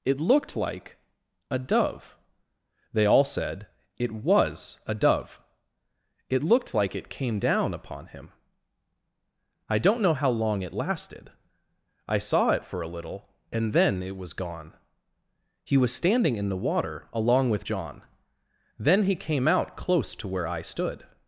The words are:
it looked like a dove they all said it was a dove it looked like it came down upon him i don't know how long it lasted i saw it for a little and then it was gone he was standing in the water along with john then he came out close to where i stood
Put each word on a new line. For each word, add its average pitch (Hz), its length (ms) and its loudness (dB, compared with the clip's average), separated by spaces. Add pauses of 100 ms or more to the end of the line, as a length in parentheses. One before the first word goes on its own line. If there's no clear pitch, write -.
it 135 160 0
looked 240 360 2
like - 420 -4 (540)
a 131 80 0
dove - 580 -2 (760)
they 107 120 4
all 120 180 6
said 85 440 -2 (300)
it 120 140 -2
was 110 720 0
a 110 80 -4
dove 107 460 0 (920)
it 127 140 0
looked 202 300 2
like 104 200 0
it 90 140 -6
came 117 320 -4
down 139 340 0
upon 76 340 -12
him 69 260 -16 (1400)
i 107 80 2
don't 202 240 2
know 185 120 4
how 139 180 0
long 110 320 0
it 90 100 -6
lasted 147 580 -6 (760)
i 107 100 0
saw 180 320 2
it 123 160 0
for 90 160 -6
a 85 120 -6
little 85 360 -8 (220)
and 113 220 0
then 131 280 2
it 95 160 -6
was 92 160 -8
gone 82 400 -8 (920)
he 139 140 2
was 127 160 4
standing 190 420 2
in 101 140 -2
the 98 140 -2
water 113 500 -2
along 120 380 4
with 104 160 -2
john 82 400 -6 (720)
then 175 240 2
he 185 140 2
came 143 320 0
out 165 260 0
close - 400 0
to - 140 -8
where 90 180 -2
i 85 160 -4
stood - 460 -6 (180)